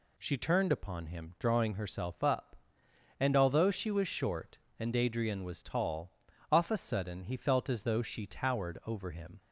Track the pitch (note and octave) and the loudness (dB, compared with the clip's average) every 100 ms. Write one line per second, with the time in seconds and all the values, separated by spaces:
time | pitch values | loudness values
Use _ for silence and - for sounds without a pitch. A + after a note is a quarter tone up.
0 | _ _ - C3+ - F3+ F#3+ D3 - F2 | _ _ -2 -2 2 2 4 0 0 -6
1 | D#2+ E2+ E2 - A#2+ A#2 A2+ G2+ G#2 - | -4 -6 -8 -2 2 2 2 0 -4 -4
2 | F2+ - D3 B2+ _ - _ _ _ _ | -4 0 0 0 _ -20 _ _ _ _
3 | _ _ C#3 C#3 C3+ C#3+ F#3+ - A3 G3+ | _ _ 2 6 6 6 4 2 -2 0
4 | F#3+ - A#2 E2+ - - _ _ A2+ A#2+ | -2 -2 -2 -2 -6 -20 _ _ 0 2
5 | A#2+ A2+ A2+ G2+ F2+ - - B2+ F#2+ D#2 | 2 0 -2 -2 -4 -6 -4 -2 0 -2
6 | E2+ _ - _ - D#3+ E3+ A3 - G#2+ | -8 _ -20 _ 2 2 4 -2 0 -2
7 | F2 F2+ F2+ B2+ - C3 C3 A#2 B2 A2 | -2 -6 -6 -2 2 2 2 -2 0 0
8 | A#2 - G2+ - C3 A#2+ F2 E2+ - A2 | 0 -6 -8 -4 -2 -2 -4 -6 -6 -6
9 | F#2 E2 E2 F#2+ _ | -6 -8 -12 -16 _